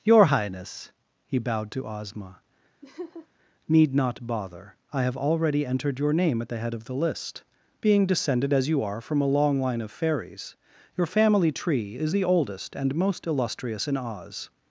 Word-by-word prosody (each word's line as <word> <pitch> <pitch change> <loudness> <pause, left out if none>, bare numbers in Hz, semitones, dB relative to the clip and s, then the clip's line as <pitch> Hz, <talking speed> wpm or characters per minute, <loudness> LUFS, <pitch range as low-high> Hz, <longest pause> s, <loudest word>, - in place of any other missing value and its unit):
"Your 220 -1 +9
Highness," 105 - -2 0.3
he 130 - -1
bowed 110 -3 -3
to 130 - -5
Ozma, 105 -3 -10 1.3
"need 155 -3 +6
not 130 -3 0
bother. 100 -5 -7 0.2
I 135 -3 0
have 125 0 -1
already 150 +1 +1
entered 130 +1 -2
your 150 +1 +1
name 160 -7 +2
at 115 - -6
the 115 -2 -5
head 115 0 -4
of 115 -1 -9
the 130 +2 -8
list. 165 +5 -3 0.4
Being 205 -2 +5
descended 140 -7 +1
as 135 0 +3
you 155 -3 +2
are 105 +1 -4
from 145 +5 -1
a 140 - +1
long 140 0 +3
line 130 -3 -1
of 110 -2 -7
fairies, 160 +3 -4 0.4
your 175 -2 0
family 210 -4 +4
tree 125 - -2
is 155 +5 -2
the 195 0 +1
oldest 160 - 0
and 135 0 -1
most 185 +2 -1
illustrious 120 -6 -2
in 140 - 0
Oz." 115 -8 -7
135 Hz, 175 wpm, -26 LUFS, 115-160 Hz, 1.3 s, Your